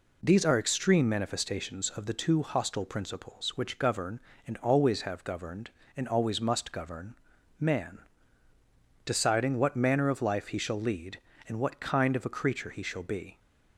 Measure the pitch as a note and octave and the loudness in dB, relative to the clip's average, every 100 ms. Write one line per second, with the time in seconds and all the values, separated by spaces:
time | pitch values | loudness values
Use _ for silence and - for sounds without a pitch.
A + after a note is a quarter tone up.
0 | _ _ C3 F#3+ E3+ A#2+ - - - F3+ | _ _ 4 6 6 2 2 0 4 6
1 | A#2+ G#2+ G2 G2 - G2 - G2 - - | 6 2 -2 -4 -4 -4 -6 -6 -6 -6
2 | G#2 A2 - D#3+ D3 B2+ - G#2+ F#2+ A2 | -6 -2 2 2 2 -2 -2 -4 -4 -6
3 | F#2+ F#2 - - - - B2 - C3 G#2 | -6 -10 -12 -8 -6 -4 -6 0 0 0
4 | F2+ A#2 - - - A2+ A#2 C#3 C#3 G2+ | -6 -8 -14 -18 -10 -4 4 6 6 2
5 | - F2+ - F2 E2+ F#2 A#2 _ - - | -2 -6 -6 -6 -8 -10 -12 _ -14 -8
6 | B2+ A2+ A2+ G2+ A2+ A#2 - - E2 E2 | 0 2 2 0 0 0 -2 -10 -8 -10
7 | G2 - _ _ _ _ D#3 C3 E2+ F#2+ | -12 -16 _ _ _ _ 0 0 -4 -16
8 | - _ _ _ _ _ _ _ _ _ | -20 _ _ _ _ _ _ _ _ _
9 | - A2+ A#2+ A2 C3 B2+ C#3 B2 B2+ C#3 | -4 2 4 4 2 2 0 4 2 4
10 | C#3 C3 A2 G2+ - G#2+ - G#2+ A2+ F#2+ | 2 2 2 0 -2 -6 -4 -2 -2 -4
11 | F2 G2 _ - - A2 C3+ - - C#3 | -8 -16 _ -20 -8 -4 -4 -4 0 2
12 | C3 B2+ A#2+ - C#3+ A#2+ E2 - F#2+ F#2 | 4 2 -2 -2 -2 -2 -8 -8 -6 -6
13 | F2+ G2 F2+ - _ _ _ | -4 -6 -6 -18 _ _ _